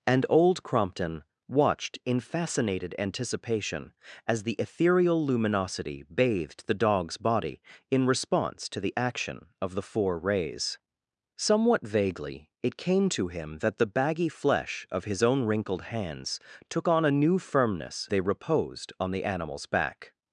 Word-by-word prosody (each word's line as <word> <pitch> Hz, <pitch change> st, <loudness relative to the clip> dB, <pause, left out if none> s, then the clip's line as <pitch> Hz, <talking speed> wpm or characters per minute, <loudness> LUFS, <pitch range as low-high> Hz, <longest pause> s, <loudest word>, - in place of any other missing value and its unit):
And 130 Hz, +1 st, +5 dB
Old 175 Hz, +2 st, +6 dB
Crompton 85 Hz, -5 st, -1 dB, 0.2 s
watched -, -, +2 dB
in 125 Hz, 0 st, +1 dB
fascinated 115 Hz, -, -2 dB
anticipation 100 Hz, -, -3 dB, 0.4 s
as 110 Hz, -2 st, 0 dB
the 115 Hz, -, -2 dB
ethereal 170 Hz, -, +3 dB
luminosity 100 Hz, -, -1 dB
bathed 100 Hz, -, 0 dB
the -, -, +1 dB
dog's 95 Hz, -5 st, +1 dB
body -, -, -1 dB, 0.3 s
in 130 Hz, -1 st, +4 dB
response 130 Hz, -1 st, 0 dB
to -, -, -6 dB
the -, -, -3 dB
action 125 Hz, 0 st, -3 dB
of 95 Hz, -1 st, -4 dB
the 100 Hz, -, -2 dB
four 95 Hz, -2 st, -1 dB
rays. 100 Hz, +4 st, -1 dB, 0.6 s
Somewhat 220 Hz, -, +4 dB
vaguely 95 Hz, -9 st, -2 dB
it 125 Hz, 0 st, -1 dB
came 190 Hz, +2 st, +3 dB
to 95 Hz, -, 0 dB
him 80 Hz, -3 st, -9 dB
that 110 Hz, +4 st, 0 dB
the 120 Hz, -, +3 dB
baggy 155 Hz, -, +1 dB
flesh -, -, 0 dB
of -, -, -3 dB
his 100 Hz, 0 st, -2 dB
own 125 Hz, +2 st, +4 dB
wrinkled 105 Hz, -4 st, -1 dB
hands 80 Hz, -, -5 dB, 0.3 s
took 165 Hz, +1 st, -3 dB
on 165 Hz, -1 st, +5 dB
a 150 Hz, -, +5 dB
new 150 Hz, +7 st, +4 dB
firmness 120 Hz, -, -1 dB
they 100 Hz, -, +1 dB
reposed 100 Hz, +1 st, -1 dB
on 95 Hz, 0 st, -2 dB
the 95 Hz, 0 st, -3 dB
animal's 80 Hz, -8 st, -4 dB
back. -, -, -2 dB
110 Hz, 150 wpm, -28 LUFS, 95-135 Hz, 0.6 s, Old